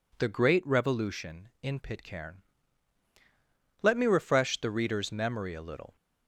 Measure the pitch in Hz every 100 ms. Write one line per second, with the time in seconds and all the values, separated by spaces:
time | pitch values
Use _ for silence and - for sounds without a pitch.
0 | _ _ 120 101 123 180 143 131 127 120
1 | 104 - 87 82 107 _ 135 139 - 110
2 | - 90 78 95 _ _ _ _ _ _
3 | _ _ _ _ _ _ _ _ 208 240
4 | 247 175 - 135 131 - 117 107 117 107
5 | 98 107 113 117 92 80 82 76 - _
6 | _ _